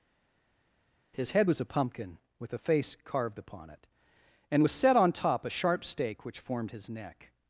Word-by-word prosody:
His 130 -2 -4
head 205 -1 +4
was 165 - +2
a - - -3
pumpkin 120 - -4 0.2
with 120 0 -10
a - - -5
face 155 -4 0
carved 120 -6 -5
upon 80 -6 -16
it, 75 - -23 0.6
and 150 +1 +5
was 150 - +5
set 265 - +5
on 185 -6 +7
top - - -1
a - - -5
sharp 175 -1 0
stake 105 - -5
which 120 - -11
formed 120 -4 -6
his 110 -4 -13
neck. 110 -2 -14
125 Hz, 185 wpm, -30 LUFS, 110-160 Hz, 0.6 s, on